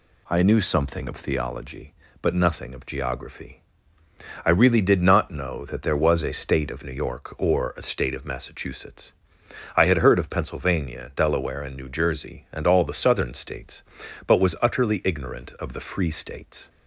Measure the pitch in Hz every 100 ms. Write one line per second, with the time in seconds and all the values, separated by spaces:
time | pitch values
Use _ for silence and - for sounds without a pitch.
0 | _ _ - 87 92 110 - 78 69 -
1 | 65 - - 67 60 58 - 55 71 _
2 | _ _ 87 90 87 80 60 65 - 69
3 | 64 60 57 - 57 - _ _ _ _
4 | _ _ - - 85 87 123 117 95 95
5 | 90 101 - 76 65 62 71 71 80 73
6 | 80 85 73 67 - 80 76 - 71 65
7 | 69 62 - - 90 73 64 - - -
8 | 67 65 67 64 - - 67 65 - -
9 | - _ _ _ _ - - - 85 87
10 | 123 104 78 - 78 76 90 85 67 62
11 | 62 - 78 71 65 67 71 67 65 65
12 | 82 76 - 69 _ 78 82 92 76 -
13 | 131 117 64 58 - 55 - - _ -
14 | - - - 101 92 - 120 - 117 107
15 | 95 78 62 62 64 - 62 60 - -
16 | 87 - - - - - - _